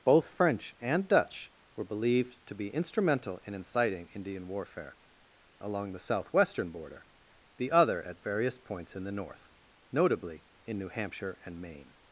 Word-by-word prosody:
Both - - +8
French - - +2
and 165 +11 +1
Dutch - - +3 0.2
were - - -4
believed 120 +3 +1
to - - -9
be 100 -1 -5
instrumental 150 - +1
in 105 - -9
inciting 95 -2 0
Indian 95 -2 -8
warfare, 100 +1 -8 0.6
along 100 -1 -5
the 95 - -10
southwestern 90 - +2
border, 80 -1 -13 0.5
the 125 +3 -3
other 170 -1 +7
at 90 -1 -12
various 120 +5 -1
points 105 -9 -10
in 95 -1 -7
the 100 - -6
north, 100 -2 -9 0.4
notably 80 -3 +2 0.2
in 110 -3 -5
New 95 -1 -6
Hampshire 95 -1 -6
and 85 -2 -11
Maine. 80 -6 -14
100 Hz, 155 wpm, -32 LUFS, 95-120 Hz, 0.6 s, Both